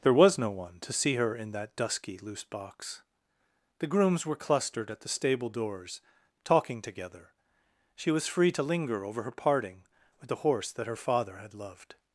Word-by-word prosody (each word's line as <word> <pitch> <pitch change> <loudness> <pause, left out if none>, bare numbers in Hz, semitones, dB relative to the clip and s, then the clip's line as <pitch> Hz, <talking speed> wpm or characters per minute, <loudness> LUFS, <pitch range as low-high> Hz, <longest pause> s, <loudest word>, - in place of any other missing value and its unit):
There 130 - +7
was 185 +7 +10
no 115 -4 0
one 90 -3 -11
to - - -8
see 145 -3 +3
her 115 -2 +1
in 110 -2 -9
that 105 0 -8
dusky 95 - -3
loose 105 +1 -10
box. - - -11 0.8
The 165 - -2
grooms 185 -3 +3
were 155 -1 -2
clustered 115 -8 0
at 110 - -11
the - - -11
stable 130 -3 +1
doors, 100 -6 -7 0.4
talking 135 -8 +3
together. 90 -3 -12 0.7
She - - -1
was 155 -1 +1
free 175 -1 +4
to 150 - 0
linger 140 -10 -2
over 110 +4 -5
her 130 +2 -8
parting 115 -9 0 0.4
with - - -19
the - - -2
horse - - 0
that 115 - -6
her 115 0 -5
father 120 -6 -1
had 110 +1 -16
loved. 100 -3 -15
115 Hz, 190 wpm, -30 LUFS, 100-145 Hz, 0.8 s, was